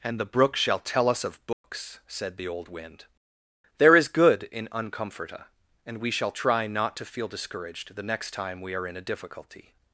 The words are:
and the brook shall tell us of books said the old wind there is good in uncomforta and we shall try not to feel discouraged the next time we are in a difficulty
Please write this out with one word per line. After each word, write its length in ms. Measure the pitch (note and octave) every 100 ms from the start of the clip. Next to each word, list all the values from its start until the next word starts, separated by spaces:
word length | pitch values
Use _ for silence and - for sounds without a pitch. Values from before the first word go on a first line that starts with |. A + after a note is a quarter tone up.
and 140 | A#2+ A#2
the 80 |
brook 300 | G2+ B2 C#3
shall 240 | - - F#2+
tell 280 | - C3 B2
us 160 | A#2+
of 240 | F#2+ - -
books 540 | - _ - - - _
said 300 | - G2 F#2
the 100 | F2+
old 220 | F2 E2+
wind 360 | E2+ E2 E2 - _ _ _ _ _ _ _
there 180 | D3+ E3
is 100 | C#3+
good 360 | D#3+ E3 G2+
in 260 | - A2+ A2
uncomforta 720 | A2+ A2 - G#2 F#2+ E2 - - _ _ _ -
and 120 | A2+
we 120 | A#2
shall 220 | - G#2+
try 360 | - B2+ A#2 A2
not 280 | G#2+ A2 -
to 140 | -
feel 160 | - A2
discouraged 680 | G2+ - G2 E2+ E2+ - G#2
the 140 | G2+
next 220 | A2+ -
time 300 | - F#2+ F#2
we 120 | F#2
are 140 | F#2 F2+
in 80 | F2+
a 120 | F#2+
difficulty 680 | G#2+ F2+ - - - _ _ _